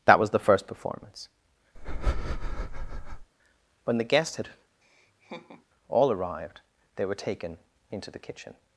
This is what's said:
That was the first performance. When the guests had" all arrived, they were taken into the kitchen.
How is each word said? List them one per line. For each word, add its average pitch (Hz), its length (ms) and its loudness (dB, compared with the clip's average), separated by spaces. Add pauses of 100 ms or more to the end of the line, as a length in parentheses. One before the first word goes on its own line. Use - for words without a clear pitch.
That 92 140 10
was 104 120 2
the 107 80 2
first - 280 4
performance. - 600 -12 (2500)
When 120 140 0
the 117 60 0
guests 147 320 2
had" 113 140 -8 (1400)
all 127 220 4
arrived, 87 500 -4 (360)
they 104 80 -2
were 98 240 -4
taken 87 300 -8 (320)
into 98 200 -10
the - 80 -16
kitchen. - 360 -16 (220)